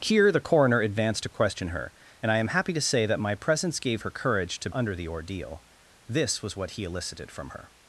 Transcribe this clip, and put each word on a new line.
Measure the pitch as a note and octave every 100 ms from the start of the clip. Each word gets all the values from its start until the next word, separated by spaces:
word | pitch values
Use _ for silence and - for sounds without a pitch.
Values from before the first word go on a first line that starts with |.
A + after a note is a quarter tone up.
Here | - A3 G3+
the | D#3+
coroner | - D#3+ C3 A#2+
advanced | G#2+ G2+ A2 G#2+
to | -
question | - G#2 - F2+
her, | E2 A#1+ _ - -
and | A2+
I | A2
am | A2
happy | F3 F#3+
to | D#3+
say | - B2+
that | A2 G#2
my | G#2
presence | G#2 - D#3 F3+ -
gave | C3 A2+
her | F#2+
courage | - C3+ G#2 F2 -
to | G2+
under | B2+ A#2 F2+
the | E2+
ordeal. | E2 D#2+ F#2+ D2 D#2 _ _ _ _ -
This | B2+ B2+ -
was | G#2+ G2
what | F#2
he | -
elicited | F2+ F2+ - - -
from | - C2+
her. | - - _